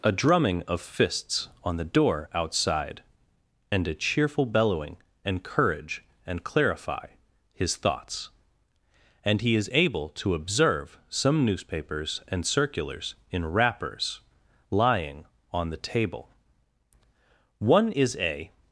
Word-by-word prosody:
A 110 - +5
drumming 125 - +4
of 85 0 -3
fists 85 -1 0
on 85 -1 -2
the 85 - -3
door 80 - +2
outside 85 -1 0 0.7
and 95 -3 +1
a 80 - -2
cheerful 145 - +1
bellowing 110 -9 +1 0.3
encourage 95 -2 -1 0.2
and 85 -1 -6
clarify - - 0 0.5
his - - 0
thoughts; - - -3 0.9
and 105 0 +2
he 120 -1 +3
is 105 -2 +1
able 150 - +3
to 95 +3 -2
observe 85 +5 +1
some 140 0 +3
newspapers 80 -6 -3
and 90 -3 -3
circulars - - -1 0.2
in 90 -2 -3
wrappers 115 +7 0 0.5
lying 95 - +2 0.3
on 85 -1 -2
the 80 - -10
table. 115 -3 -2 1.3
One 205 - +5
is 135 - +2
a - - -2
95 Hz, 115 wpm, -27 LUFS, 85-120 Hz, 1.3 s, A